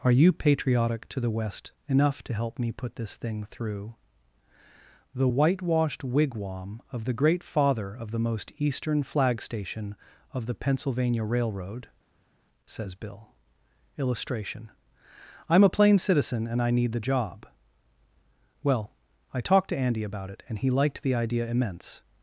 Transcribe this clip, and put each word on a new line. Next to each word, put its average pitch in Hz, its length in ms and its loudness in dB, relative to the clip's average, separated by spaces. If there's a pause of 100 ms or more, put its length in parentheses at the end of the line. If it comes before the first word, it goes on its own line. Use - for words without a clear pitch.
Are 127 80 4
you 151 220 8
patriotic 123 760 0
to - 100 -6
the 117 100 0
West 110 440 -6 (140)
enough 143 360 2
to - 100 -6
help 117 240 -4
me 117 140 -2
put - 240 -8
this - 220 -8
thing 107 340 -4
through 107 420 -6 (1200)
the 131 140 0
Whitewashed 160 800 0
Wigwam 110 720 -2 (140)
of 117 100 -6
the 117 120 -2
Great 160 280 2
Father 120 560 0
of 113 120 -8
the 113 80 -2
most 117 400 -2
eastern 147 440 0
flag 131 380 0
station 104 540 -6 (380)
of 123 120 -6
the 117 80 -4
Pennsylvania 123 680 0
Railroad?' 107 640 -2 (760)
says 98 300 -8
Bill. 104 340 -12 (680)
Illustration: 117 720 -4 (800)
"I'm 180 140 8
a 190 60 8
plain 208 280 6
citizen 131 480 2
and 120 160 0
I 120 80 2
need 120 220 2
the 113 80 -2
job." 110 480 -2 (1120)
"Well, 123 300 0 (420)
I 123 80 -2
talked 190 300 2
to 160 80 -2
Andy 123 240 0
about 98 280 -6
it, 98 180 -14
and 107 100 -4
he 131 120 0
liked 135 320 0
the 131 120 0
idea 117 360 -2
immense. 117 520 -2 (220)